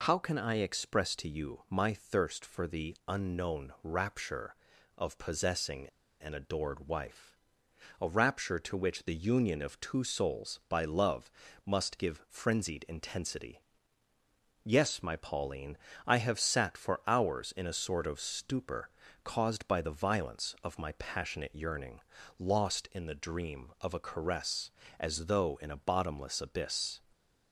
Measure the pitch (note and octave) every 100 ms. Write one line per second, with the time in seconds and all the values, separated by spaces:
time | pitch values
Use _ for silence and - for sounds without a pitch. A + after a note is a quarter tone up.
0 | - F3+ - D3+ A2+ A2 F#2+ - - A2
1 | F2+ - E2+ D2+ C#2+ - - F#2 G#2+ G#2
2 | - G2+ D#2 - - - F2 D#2+ D#2 -
3 | - G2 F#2+ F2 F2 D#2 C2+ - D#2+ E2+
4 | G2 - - C2 - - _ - _ -
5 | E2 - - D#2+ F#2 F2+ - C#2 C#2 _
6 | _ _ D2+ D2 C#2+ D#2 D2 C#2+ C#2+ D#2+
7 | C2 - - _ _ _ _ _ - -
8 | F2+ G2 B2+ - - E2+ - F#2+ F#2 -
9 | - E2 G2 B2 A2+ D2+ C#2+ - - C3+
10 | B2 - F#2 A1 G#1 - _ E2 D#2 E2
11 | G2 C2 - - - - - G2 - -
12 | F2+ D#2 - - A#2+ A2+ F2+ C#2+ - E2
13 | - F#2+ E2+ - A#1+ - _ _ _ _
14 | _ _ _ _ _ _ G#2 A#2+ D3+ -
15 | E2+ D#2+ - D2 C#2 C2+ C#2 D2 - -
16 | - A#2+ A#2 A2+ - B2+ G2+ - - F#2
17 | - B2 G2 C2 - - F2 D#2 - F2
18 | D#2 D2+ - - - C3 - A#1 - _
19 | - - - - A2+ A2 - F#2 D#2 D2+
20 | F#2+ G#2+ C#2 G#1+ - - F2 - D#2 -
21 | - F#2+ F2 E2+ C#2 D2+ E2 D2+ C2 -
22 | _ - - - F#2 G#2 G2+ - - G2
23 | D#2+ D2 E2+ E2 E2 C#2 B1+ - F2+ E2+
24 | - - D#2+ E2 - - - _ - -
25 | D#2+ D#2 E2 G2+ E2+ C#2 D2+ C#2+ - F#2
26 | F2 D2 C2+ - C#2+ F2+ D2 - - -
27 | _ _ _ _ _